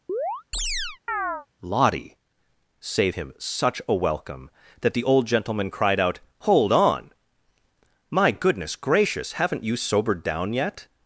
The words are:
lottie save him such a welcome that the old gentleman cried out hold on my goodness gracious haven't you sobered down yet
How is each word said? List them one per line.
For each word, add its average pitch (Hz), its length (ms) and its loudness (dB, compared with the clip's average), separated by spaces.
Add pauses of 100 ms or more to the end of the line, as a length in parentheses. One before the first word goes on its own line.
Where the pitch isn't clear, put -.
(1600)
lottie 92 540 0 (640)
save - 380 0
him 76 260 -8
such - 500 -4
a 113 60 4
welcome 76 560 -4 (300)
that 117 120 2
the 120 120 -2
old 131 220 6
gentleman 107 440 0
cried 98 280 2
out 92 220 0 (200)
hold 131 320 4
on 139 400 2 (960)
my 175 200 4
goodness 107 460 -2
gracious 165 560 0
haven't 160 320 -4
you 113 120 -2
sobered 104 460 0
down 85 300 -2
yet 139 340 -4 (180)